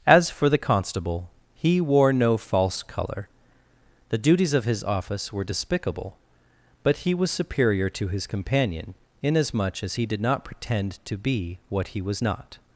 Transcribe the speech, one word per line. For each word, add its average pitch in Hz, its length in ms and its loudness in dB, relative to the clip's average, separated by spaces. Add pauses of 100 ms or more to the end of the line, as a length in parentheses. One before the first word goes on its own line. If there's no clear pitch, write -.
As 170 220 8
for - 200 0
the 143 80 4
constable, 90 720 -2 (260)
he 175 240 2
wore 139 320 6
no 117 260 4
false 95 440 0
color. - 480 -8 (800)
The 117 80 -2
duties 156 360 4
of 123 120 2
his 110 180 -2
office 98 480 -4
were 98 120 -4
despicable, - 760 -4 (680)
but 147 140 2
he 180 160 -2
was 180 160 0
superior 104 640 0
to - 160 -6
his 95 200 -4
companion, 98 680 -4 (260)
inasmuch 139 600 -2
as 95 120 -8
he 117 140 -2
did 107 140 -4
not 127 240 -2
pretend 98 600 -6
to 107 120 -6
be 98 420 -4 (100)
what 98 200 -2
he 101 120 -8
was 98 220 -4
not. - 380 -4 (160)